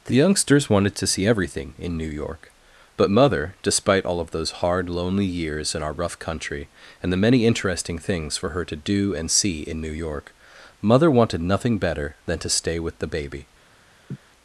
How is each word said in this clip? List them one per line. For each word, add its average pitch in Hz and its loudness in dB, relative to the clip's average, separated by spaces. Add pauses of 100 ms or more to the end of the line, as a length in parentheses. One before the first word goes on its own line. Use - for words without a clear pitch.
The 113 -2
youngsters 147 4
wanted 98 4
to 92 -2
see 95 0
everything 87 -2
in 85 -6
New 80 -4
York; - -10 (400)
but - 2
mother, 101 4
despite 98 2
all 87 -2
of 82 -8
those 82 -6
hard, 90 0
lonely 90 0
years 78 -4
in 76 -4
our 76 -4
rough 82 -6
country 76 -8 (340)
and 90 -2
the 92 0
many 110 4
interesting 92 0
things 82 -4
for 85 -6
her 87 -4
to 80 -8
do 101 0
and 80 -6
see 80 0
in 80 -8
New 80 -6
York 78 -8 (480)
mother 131 6
wanted 113 4
nothing 98 0
better 76 -4 (120)
than 82 -2
to 87 -8
stay 82 -2
with 82 -6
the 82 -6
baby. 80 -8 (960)